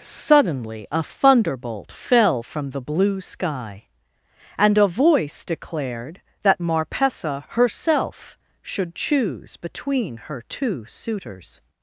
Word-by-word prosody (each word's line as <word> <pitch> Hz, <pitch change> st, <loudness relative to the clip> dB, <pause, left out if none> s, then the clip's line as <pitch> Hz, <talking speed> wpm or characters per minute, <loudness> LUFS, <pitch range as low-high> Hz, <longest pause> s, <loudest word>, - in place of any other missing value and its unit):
Suddenly 125 Hz, -, +3 dB
a 160 Hz, +2 st, 0 dB
thunderbolt 135 Hz, -, +2 dB
fell 210 Hz, -, +3 dB
from 140 Hz, +3 st, -7 dB
the 140 Hz, 0 st, -5 dB
blue 190 Hz, +8 st, 0 dB
sky, 125 Hz, -, -5 dB, 0.7 s
and 210 Hz, 0 st, +5 dB
a 205 Hz, -, +7 dB
voice 245 Hz, -, +2 dB
declared 145 Hz, -3 st, -6 dB, 0.2 s
that 195 Hz, -3 st, +4 dB
Marpessa 160 Hz, -, -1 dB
herself 245 Hz, +6 st, 0 dB, 0.3 s
should 180 Hz, -4 st, -4 dB
choose 275 Hz, -9 st, -1 dB
between 215 Hz, -, -4 dB
her 135 Hz, -6 st, -7 dB
two 200 Hz, -, -4 dB
suitors. 115 Hz, -, -7 dB
170 Hz, 105 wpm, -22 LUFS, -, 0.7 s, a